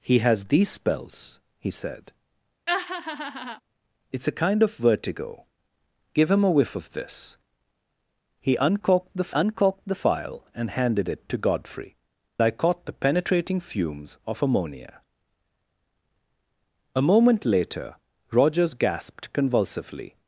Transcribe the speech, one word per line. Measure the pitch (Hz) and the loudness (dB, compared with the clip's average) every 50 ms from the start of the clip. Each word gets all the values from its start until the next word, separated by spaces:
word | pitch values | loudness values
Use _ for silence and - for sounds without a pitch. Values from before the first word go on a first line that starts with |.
"He | _ - 127 117 | _ 4 2 4
has | 110 123 113 101 98 | 4 4 2 2 0
these | - 135 170 202 - | 2 2 2 2 2
spells," | - - _ 104 78 67 - - - - - - - _ _ _ _ _ | -2 -2 _ -2 -2 -2 -6 -14 -14 -14 -14 -14 -16 _ _ _ _ _
he | - 101 | -8 -6
said. | - - - 80 67 - _ - _ _ _ _ _ _ _ _ _ _ _ 339 349 381 - - 370 349 320 320 302 247 302 285 - 262 247 247 226 - _ _ _ _ _ _ _ _ _ _ | -6 -6 -8 -10 -10 -12 _ -20 _ _ _ _ _ _ _ _ _ _ _ -4 -4 -4 -4 -8 -12 -10 -10 -12 -12 -10 -12 -12 -12 -12 -12 -12 -12 -14 _ _ _ _ _ _ _ _ _ _
"It's | - 123 - | -8 -4 -4
a | 151 135 - | -4 -2 0
kind | 160 185 208 214 220 | 0 0 4 2 2
of | 208 - | 2 2
vertigo. | - 117 120 110 101 - 104 82 - 69 52 50 - _ _ _ _ _ _ _ _ _ _ _ _ _ _ | 2 4 4 4 4 0 -6 -6 -6 -8 -10 -12 -16 _ _ _ _ _ _ _ _ _ _ _ _ _ _
Give | _ 151 156 156 | _ 2 4 4
him | 196 202 202 | 4 2 4
a | 190 | 4
whiff | 170 147 123 - - | 4 4 2 2 -2
of | 92 82 - | -10 -10 -8
this." | - 71 65 - - - - - - _ _ _ _ _ _ _ _ _ _ _ _ _ _ _ _ _ _ _ _ _ | -12 -12 -10 -10 -10 -10 -10 -12 -14 _ _ _ _ _ _ _ _ _ _ _ _ _ _ _ _ _ _ _ _ _
He | _ 139 131 | _ -2 0
uncorked | - 131 160 202 202 - - 185 180 - _ _ | 2 2 0 0 2 2 2 2 2 2 _ _
the | 180 180 - | -6 -6 -2
uncorked | - 147 185 214 214 - 208 190 190 _ _ | -2 -2 -2 -2 0 2 0 0 0 _ _
the | 190 190 - | -8 -8 -2
phial | - 110 82 80 - - 65 - _ _ _ | 0 0 0 0 -6 -10 -12 -14 _ _ _
and | - 117 104 | -6 -6 -4
handed | - 131 127 123 113 101 92 | -2 0 0 2 2 2 0
it | 90 78 - _ - | 0 -4 -6 _ -8
to | - | -6
Godfrey, | 117 101 101 87 73 - - - - - - _ _ _ _ _ _ _ _ _ - | -2 0 0 0 0 -4 -10 -12 -12 -14 -14 _ _ _ _ _ _ _ _ _ 0
I | 113 113 | 0 0
caught | 113 - - 170 175 _ _ | 2 0 0 0 0 _ _
the | - - _ | -14 -8 _
penetrating | - 139 156 180 175 - 185 175 170 - 190 185 | 0 0 0 0 0 0 0 0 0 -2 -4 -4
fumes | - - - 104 85 80 73 73 73 - - _ _ | -4 -4 -2 -2 -2 -2 -2 -8 -12 -16 -18 _ _
of | 110 117 - | -8 -4 -2
ammonia. | 143 135 127 101 87 78 69 65 62 - - - _ _ _ _ _ _ _ _ _ _ _ _ _ _ _ _ _ _ _ _ _ _ _ _ _ _ _ _ _ _ _ _ _ _ _ _ _ _ _ | 0 2 2 2 0 -2 -8 -12 -16 -18 -20 -20 _ _ _ _ _ _ _ _ _ _ _ _ _ _ _ _ _ _ _ _ _ _ _ _ _ _ _ _ _ _ _ _ _ _ _ _ _ _ _
A | 131 | 0
moment | 135 156 196 226 233 247 233 208 - | 2 4 6 6 6 6 4 4 2
later, | 123 98 92 87 - - 82 67 55 - _ _ _ _ _ _ _ | 2 2 2 2 0 -4 -8 -8 -10 -14 _ _ _ _ _ _ _
Rogers | 113 117 135 156 147 170 175 160 147 | 4 4 4 4 4 2 0 0 0
gasped | _ 123 101 85 - - - _ - - - | _ 0 0 0 -2 -8 -12 _ -14 -16 -6
convulsively. | - 147 139 131 123 113 98 - - 87 82 - - 69 55 50 _ _ _ | -2 -2 0 2 2 2 0 0 -4 -8 -8 -10 -12 -12 -12 -14 _ _ _